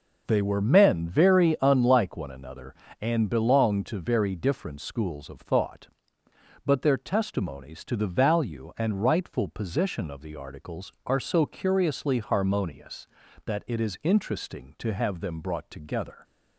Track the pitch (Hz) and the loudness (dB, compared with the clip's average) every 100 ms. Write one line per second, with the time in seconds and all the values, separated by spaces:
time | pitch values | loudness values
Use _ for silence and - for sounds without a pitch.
0 | _ _ - 107 101 101 104 175 196 87 | _ _ 0 0 2 0 4 6 6 4
1 | 85 101 185 185 170 160 139 135 120 127 | 0 4 6 6 4 2 2 4 6 4
2 | 95 - 71 65 65 64 65 - - - | 2 -6 -10 -10 -12 -12 -14 -16 -20 -8
3 | 113 117 104 117 113 139 120 101 95 101 | -2 0 2 2 4 4 4 0 -2 -6
4 | 87 117 101 90 127 139 87 71 - - | 0 0 0 0 -2 -2 -8 -10 -8 -4
5 | 98 73 73 71 - 127 - - - _ | -2 -4 -12 -18 0 0 0 -8 -20 _
6 | _ _ _ _ _ - - 113 156 135 | _ _ _ _ _ -10 0 2 4 2
7 | - 214 214 - 87 69 67 78 - 110 | 0 -2 0 -4 -4 -8 -14 -16 -4 -2
8 | 104 90 139 170 117 69 69 - 113 98 | 0 4 4 4 0 -6 -12 -4 -2 0
9 | 113 170 - - 95 - 95 104 190 - | 2 0 -2 -4 -4 -4 -4 -2 -2 -2
10 | 80 69 78 76 67 69 - 82 - _ | -6 -8 -10 -10 -10 -12 -10 -12 -12 _
11 | - 131 - 170 151 - 190 190 175 - | -4 -4 0 0 0 -2 -2 0 0 -2
12 | 143 127 - 104 95 101 92 71 - - | 0 -2 0 0 2 0 -2 -6 -18 -18
13 | - _ - - - 104 - 113 110 95 | -20 _ -20 -12 -6 -6 -4 -4 -4 -2
14 | 160 208 - 95 - 71 65 - 113 104 | 0 0 0 -8 -6 -12 -14 -8 -6 -2
15 | 113 90 90 82 87 85 - 87 76 120 | -4 -4 -6 -6 -4 -6 -8 -16 -6 -6
16 | 87 - _ _ _ | -6 -12 _ _ _